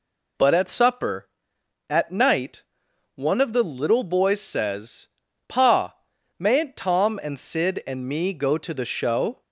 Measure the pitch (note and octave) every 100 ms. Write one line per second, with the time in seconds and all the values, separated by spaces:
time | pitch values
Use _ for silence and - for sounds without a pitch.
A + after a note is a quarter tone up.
0 | _ _ _ _ C#3 E3 F#3 - A#3+ B3
1 | G#2+ F#2+ _ _ _ _ _ _ _ D3+
2 | - F#3+ C4 E3+ B2+ - _ _ _ _
3 | _ - C#3 G#3+ C4 A#3 G3 B2+ D#3 A#3
4 | F#3+ F#3 F#3+ G3+ - C3 G#2+ G2+ G#2+ -
5 | - _ _ _ _ A#3+ B3+ D#3+ F#2 _
6 | _ _ _ _ F#3 C4+ D#4+ - F#3+ F3
7 | G#3+ G#3+ D3+ C#3+ - D#3+ F3 F3+ - C3
8 | B2+ D3 F#3 D#3+ C3+ D#3+ - C3+ A#2+ -
9 | B2+ A#2 F3+ B3+ _